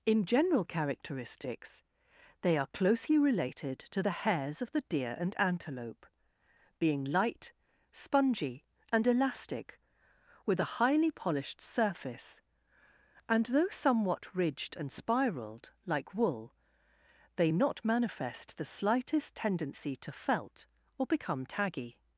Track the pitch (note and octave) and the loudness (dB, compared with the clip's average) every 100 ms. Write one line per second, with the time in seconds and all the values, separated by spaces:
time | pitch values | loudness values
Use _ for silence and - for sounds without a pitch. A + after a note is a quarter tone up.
0 | - A3 F3+ A#3+ F4+ C#4+ E3+ E3+ D3 - | 4 2 4 2 4 2 2 -2 -2 -2
1 | - C3+ A#2+ - B2+ - - - _ _ | -6 -8 -6 -6 -6 -6 -10 -16 _ _
2 | _ _ - _ F3 D#3 C3+ - G3 A#3 | _ _ -20 _ 2 2 0 2 2 4
3 | - D4+ C#4+ G#3+ C3 - C#3 C3+ - G3+ | 4 4 6 2 0 -4 -6 -6 -6 -2
4 | F#3 E3 A3+ E3+ C#3 D3+ B3 D4+ - D3 | -2 0 0 0 -2 -4 -4 -4 -2 -2
5 | B2 A#2 F3 - F#3+ F3 - B2+ A#2+ A2 | -2 -2 -4 0 0 0 -6 -8 -8 -12
6 | - _ _ _ _ _ _ _ D#3+ C#3+ | -20 _ _ _ _ _ _ _ 2 2
7 | C3+ E3+ A3+ - - _ _ _ _ - | 2 2 2 -2 -14 _ _ _ _ -8
8 | - C#4 C4+ A#3 C#3 B2 _ _ _ A3+ | 2 4 4 2 -2 -6 _ _ _ 2
9 | A3+ A#3+ C4+ - - A#2+ - - _ _ | 4 4 2 -2 -6 -8 -8 -20 _ _
10 | _ _ _ - - F3 - - A#3+ D4+ | _ _ _ -8 -2 0 0 2 4 4
11 | D#4+ - F#3 C#3+ - - - - G#3+ F3 | 2 0 -2 -2 -4 -8 -6 0 0 -2
12 | C3 A#2 - - _ _ _ _ _ _ | -10 -8 -12 -12 _ _ _ _ _ _
13 | _ - - A3+ A3+ C4 F#4 - C#4+ A#3 | _ -20 0 2 4 2 2 2 2 4
14 | G3 E3+ - F3+ E3+ C3+ - - C#3+ - | 2 -2 -2 0 0 0 -10 -6 -6 -4
15 | - A#3+ C4+ D3+ G#2+ A2+ - _ - D3 | 0 2 2 -2 -8 -12 -18 _ -2 -2
16 | - G3 A3 A#2 A2+ _ _ _ _ _ | -2 0 0 0 -10 _ _ _ _ _
17 | _ _ _ - E3 D#3+ C4 - A3 A#3 | _ _ _ 0 2 4 2 0 0 0
18 | A#3 - C3 - - - D3 - G3+ B3 | 0 -2 -6 -6 -10 -6 -4 0 2 2
19 | - D#4 - - A3 F3+ C#3 - D3 C3 | 2 -2 -2 -4 -2 -2 -2 -4 -6 -6
20 | - - - G#3 G2+ - - _ _ - | -10 -6 -2 -2 -2 -14 -16 _ _ -6
21 | C4+ D4+ - C3+ B2+ - G3+ D3 A#2+ _ | -2 0 0 -4 -4 -4 -4 -4 -10 _
22 | _ | _